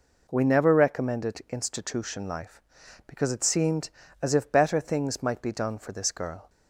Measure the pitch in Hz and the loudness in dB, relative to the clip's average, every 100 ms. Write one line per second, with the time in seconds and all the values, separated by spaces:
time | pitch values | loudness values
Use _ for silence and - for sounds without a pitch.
0 | _ _ _ 127 131 135 160 156 143 - | _ _ _ 0 4 6 6 6 6 2
1 | 127 120 113 - - 123 - - - 120 | -4 -2 -6 -8 -10 -8 -6 -8 -6 -6
2 | - 101 98 82 - - _ _ - - | -6 -8 -6 -6 -10 -18 _ _ -20 -20
3 | - - 135 123 - 165 160 160 - _ | -20 -4 -4 0 -2 0 0 -2 -6 _
4 | - _ 139 143 - 139 151 160 - 151 | -20 _ 0 0 4 4 4 0 -2 -2
5 | 139 - 123 117 120 113 110 110 - 104 | -2 -4 -4 -4 -6 -4 -6 -6 -12 -8
6 | 95 - 87 90 - _ | -8 -6 -8 -8 -18 _